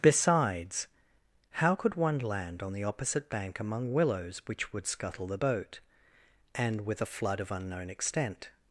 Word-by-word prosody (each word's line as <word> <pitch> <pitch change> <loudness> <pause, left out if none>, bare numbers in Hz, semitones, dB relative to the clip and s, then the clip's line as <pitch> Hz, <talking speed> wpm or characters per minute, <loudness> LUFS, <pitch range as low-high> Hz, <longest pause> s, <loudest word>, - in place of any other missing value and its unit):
Besides, 150 - +6 0.6
how 170 +3 +5
could 220 +2 +1
one 160 -4 +3
land 100 -6 -4
on 95 - -5
the 100 +1 -4
opposite 135 +8 -1
bank 95 -2 -4
among 115 +3 -3
willows 95 - +2
which - - -3
would - - -6
scuttle 95 - -3
the 100 +1 -3
boat, 130 +3 0 0.7
and 110 -3 0
with 110 0 -3
a - - +1
flood 100 +1 -2
of 100 - -6
unknown 90 -1 -5
extent? 95 - -1
105 Hz, 160 wpm, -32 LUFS, 95-140 Hz, 0.7 s, Besides